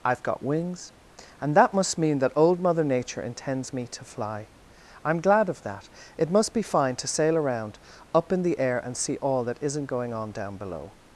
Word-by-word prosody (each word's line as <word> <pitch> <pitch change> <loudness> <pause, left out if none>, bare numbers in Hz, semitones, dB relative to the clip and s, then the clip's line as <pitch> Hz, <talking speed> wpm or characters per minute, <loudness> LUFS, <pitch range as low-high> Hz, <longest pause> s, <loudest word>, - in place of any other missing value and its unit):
I've 125 0 0
got - - -3
wings, 165 +7 -4 0.5
and 140 +2 -2
that 215 +2 +8
must 190 -2 +2
mean 155 -4 +2
that 130 -1 +1
Old 165 +4 +6
Mother 170 -2 +2
Nature 130 -4 -2
intends 130 +2 -6
me 125 -3 -6
to - - -12
fly. 105 0 -8 0.5
I'm 160 +2 0
glad 205 +2 +5
of 165 - -6
that. 105 -2 -11 0.3
It 160 - +1
must 210 +4 +3
be 230 - +1
fine 135 -9 +1
to - - -5
sail 160 0 +3
around 120 -9 -2 0.3
up 160 +3 +3
in 185 -1 +1
the 175 - +1
air 125 -2 +1
and 125 0 -8
see 140 +2 -1
all 135 -3 0
that 120 0 -4
isn't 150 0 -3
going 125 -3 -4
on 110 -1 -6
down 100 -1 -9
below.' 95 -4 -11
140 Hz, 210 wpm, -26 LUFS, 125-165 Hz, 0.5 s, that